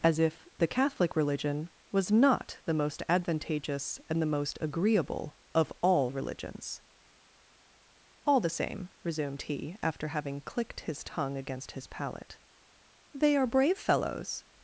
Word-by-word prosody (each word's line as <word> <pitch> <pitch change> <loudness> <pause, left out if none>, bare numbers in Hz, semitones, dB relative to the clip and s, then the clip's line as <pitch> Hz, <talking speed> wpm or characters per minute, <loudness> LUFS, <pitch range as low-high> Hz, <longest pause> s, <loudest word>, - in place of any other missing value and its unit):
As 165 -1 +6
if 160 0 +1
the 165 - +4
Catholic 255 - +2
religion 145 +1 0 0.2
was 195 0 +2
not 250 +4 +5
the 165 - +1
most 150 -1 -1
advantageous 155 -5 0
and 160 +1 +1
the - - +2
most 145 -2 -1
agreeable 165 0 +1 0.2
of 160 -1 +3
all 175 -9 +5
religions! 135 0 -6 1.4
All 280 -3 +7
the 170 - 0
same," 185 +3 -4
resumed 150 -4 -3
he, 150 +4 -5
after 155 -1 -1
having 145 -2 -4
clicked 230 - -5
his 155 -3 -6
tongue 140 -4 -3
against 135 0 -7
his 135 - -10
palate, - - -8 0.8
"they 290 +1 +5
are 270 -2 +4
brave 270 - +4
fellows! - - 0
160 Hz, 140 wpm, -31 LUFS, 145-190 Hz, 1.4 s, All